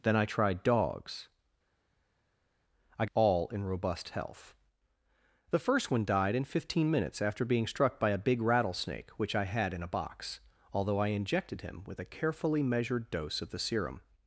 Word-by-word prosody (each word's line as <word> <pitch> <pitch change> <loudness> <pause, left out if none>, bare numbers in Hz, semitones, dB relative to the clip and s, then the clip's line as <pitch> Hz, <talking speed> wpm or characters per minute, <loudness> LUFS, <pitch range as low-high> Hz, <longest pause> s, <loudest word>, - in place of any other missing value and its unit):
"Then 110 -1 +4
I 110 -1 +5
tried 100 -4 +1
dogs. 120 -3 +1 1.7
I 110 - +1
all 100 -6 +5
in 105 -3 -4
robust 95 -2 -3
health. - - -9 0.9
The 170 - +3
first 255 - +2
one 115 -4 +3
died 100 +2 +2
in 130 - +1
fifteen 160 +2 0
minutes 150 -8 0
after 105 +4 0
being 115 -2 +2
struck 140 -2 +2
by 110 - +4
a 100 - +1
big 120 +5 +2
rattlesnake 115 -5 +1
which - - -3
I 100 -1 +2
had 95 -2 -1
in 85 -2 -6
a 85 - -10
box, - - -5 0.3
although 100 +1 +1
I 105 - +2
injected 100 -1 -1
him 85 +1 -11
with - - -11
a 90 - -6
carefully 155 - 0
measured 120 -1 0
dose 75 -3 -3
of - - -8
the - - -8
serum. - - -2
110 Hz, 170 wpm, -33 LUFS, 95-125 Hz, 1.7 s, I